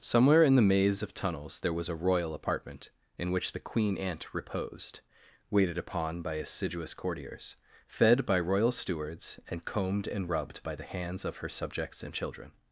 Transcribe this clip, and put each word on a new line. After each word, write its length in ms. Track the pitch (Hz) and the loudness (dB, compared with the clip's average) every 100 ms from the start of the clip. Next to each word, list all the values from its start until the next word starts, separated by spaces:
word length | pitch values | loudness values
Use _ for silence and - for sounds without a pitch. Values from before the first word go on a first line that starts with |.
Somewhere 400 | - 117 131 160 | 2 6 8 8
in 120 | 151 | 8
the 80 | 131 | 8
maze 400 | 101 98 98 98 | 8 6 4 2
of 100 | 104 | -4
tunnels 460 | - 95 78 76 - | -2 -4 -4 -8 -4
there 140 | 90 | -2
was 140 | 85 85 | -2 -4
a 60 | |
royal 400 | 82 90 90 82 | 0 2 2 0
apartment, 560 | 78 - 78 - 71 - _ _ - | -4 -2 -2 -4 -14 -16 _ _ -6
in 140 | 87 | -2
which 200 | 90 - | 0 -2
the 80 | - | -6
queen 380 | - 120 107 98 | -4 0 0 0
ant 360 | 95 87 - | -4 -6 -6
reposed, 680 | 90 - 92 67 - - - _ _ - _ _ | -8 -6 -6 -6 -8 -10 -10 _ _ -20 _ _
waited 260 | 101 92 82 | 2 2 0
upon 460 | - 90 82 85 | -4 -2 -2 -4
by 140 | 82 78 | -4 -4
assiduous 580 | 76 - 92 85 78 | -2 -2 -2 -4 -6
courtiers, 640 | - 92 78 69 - - - _ - _ | -6 -4 -4 -8 -8 -10 -10 _ -20 _
fed 380 | - 113 123 | 2 6 6
by 160 | - 92 | 4 0
royal 320 | 87 98 117 | 2 2 2
stewards, 680 | 120 - 80 76 82 - - - | 2 -2 -4 -4 -6 -8 -10 -8
and 160 | 87 - | -8 -4
combed 420 | 107 95 101 - | -2 0 -2 -2
and 220 | 101 87 | -4 -2
rubbed 340 | 82 73 - | -2 -4 -8
by 140 | 80 76 | -8 -8
the 80 | |
hands 400 | - 90 87 90 | -8 -6 -6 -4
of 140 | 87 - | -6 -6
her 100 | 80 | -6
subjects 560 | - - - 80 - | -4 -4 -6 -8 -8
and 100 | - | -8
children. 380 | - 80 - - _ _ | -6 -8 -8 -16 _ _